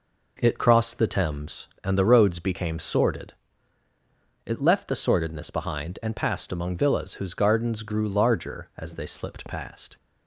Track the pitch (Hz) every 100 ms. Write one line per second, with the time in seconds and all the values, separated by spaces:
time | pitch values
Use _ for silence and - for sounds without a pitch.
0 | _ _ _ - 120 - - 117 113 -
1 | 113 98 82 71 73 - - _ 95 95
2 | 98 120 101 87 98 90 87 82 - 135
3 | 123 78 - _ _ _ _ _ _ _
4 | _ _ _ _ - 117 143 196 - 131
5 | - 95 80 76 - 78 80 76 80 92
6 | 110 110 131 104 - 87 87 90 139 101
7 | - - 95 - 104 113 117 110 104 107
8 | 107 98 117 101 - 67 - - 82 80
9 | 76 - - - - 85 69 - - -
10 | _ _